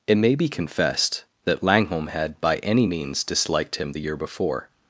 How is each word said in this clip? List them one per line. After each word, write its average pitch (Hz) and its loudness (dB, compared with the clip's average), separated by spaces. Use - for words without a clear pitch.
It 107 6
may 113 4
be 156 0
confessed - -2
that 85 0
Langholm 92 2
had 78 -6
by 80 2
any 113 2
means 82 -2
disliked - -2
him 71 -6
the 76 -6
year 76 -4
before. 78 -4